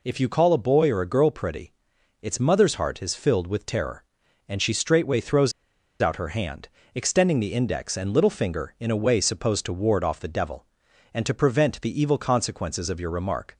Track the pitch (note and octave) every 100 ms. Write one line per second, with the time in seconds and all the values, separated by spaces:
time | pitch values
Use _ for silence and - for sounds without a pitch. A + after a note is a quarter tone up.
0 | B2+ A#2+ B2+ - F3 D#3 A2+ C#3+ D#3+ G2+
1 | F2+ C3 D3+ - F#2 D2+ - _ _ _
2 | _ _ F2 - C3 G3 G3 - D2+ -
3 | F#2 - D3 G#2 F2 G#2 - A2 C#2+ A#1
4 | _ _ _ _ - G2 - A2 - E3
5 | D3 A#2+ - C#3+ C3+ - _ _ _ _
6 | F2 D#2 E2 G2+ E2 C#2 - _ _ B2+
7 | - - F#3 C#3 G2+ A2 A#2+ C#2 - -
8 | G2 A2+ G3+ - G2+ D#2+ C2+ _ A2+ A2
9 | A2+ A2+ - - A#2 G2+ - F2+ G#2+ G2
10 | E2+ D2+ E2 E2+ E2 C#2 _ _ _ _
11 | _ A#2 A2 A#2 C#3+ A#2+ D3+ - A#2 B2
12 | C#3+ C#3 - B2 - - E2+ - F2 E2+
13 | E2+ F2 F#2+ C2+ -